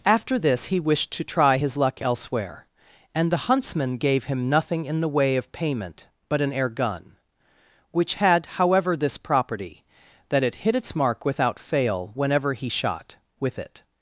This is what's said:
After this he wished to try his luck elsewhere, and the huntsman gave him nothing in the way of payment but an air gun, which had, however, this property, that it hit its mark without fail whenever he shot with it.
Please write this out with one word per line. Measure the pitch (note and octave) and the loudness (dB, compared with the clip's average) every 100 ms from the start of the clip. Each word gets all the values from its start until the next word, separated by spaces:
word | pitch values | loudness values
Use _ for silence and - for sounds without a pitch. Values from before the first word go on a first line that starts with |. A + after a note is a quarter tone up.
After | F#3+ A3 - B3+ | 4 2 2 0
this | D#3 B2 | 2 0
he | - F#3 | 0 -2
wished | D#3 D3+ - | 2 0 0
to | - | -6
try | - - C#3+ C3 | -4 2 4 4
his | C#3+ C3 | 0 0
luck | C3+ - | 0 0
elsewhere, | C3 B2 - B2 F#2+ D2+ _ _ _ _ _ | -2 -2 -2 -4 -4 -12 _ _ _ _ _
and | D#3 E3 | -2 0
the | D#3+ - | 0 2
huntsman | C4 - D#3+ C3 B2 | 0 0 -4 -2 0
gave | C#3+ C3+ | 2 0
him | - C3 B2 | 0 -2 2
nothing | D3+ - E3 | 0 0 -6
in | C#3+ D#3+ | -4 -2
the | D#3+ | 0
way | C#3+ C#3 C3 | 2 2 0
of | - | -4
payment | - D#3+ B2+ F#2 - - _ _ | -6 -4 -2 -6 -12 -20 _ _
but | D3 | -2
an | C#3+ | 0
air | C3+ B2+ | 0 -4
gun, | A2+ A#2+ F2 - _ _ _ _ _ _ _ _ | -2 -4 -4 -12 _ _ _ _ _ _ _ _
which | E3+ E3+ | -2 -2
had, | - G3+ F3 E3 | 2 4 4 2
however, | - F3+ F#3+ F3+ D#3+ | 0 4 4 2 -2
this | C#3+ - | -2 -4
property, | - C#3+ - G#2+ F2+ D#2 _ _ _ _ _ | 0 0 0 -6 -8 -14 _ _ _ _ _
that | C#3 | 0
it | B2+ - | 0 0
hit | G#3+ B3 | 0 0
its | - | -4
mark | D#3+ C3 A#2 | 0 0 0
without | C#3+ C3+ B2 - | -2 0 -2 -2
fail | - D3 A#2+ F#2+ F#2 | -2 0 2 -2 -4
whenever | A#2+ C#3 C#3+ C#3 | -4 0 0 0
he | B2 B2+ | -6 -4
shot | - A#2 E2 - - _ _ | -2 -4 -4 -10 -20 _ _
with | C3 - | -6 -4
it. | - - _ _ | -12 -16 _ _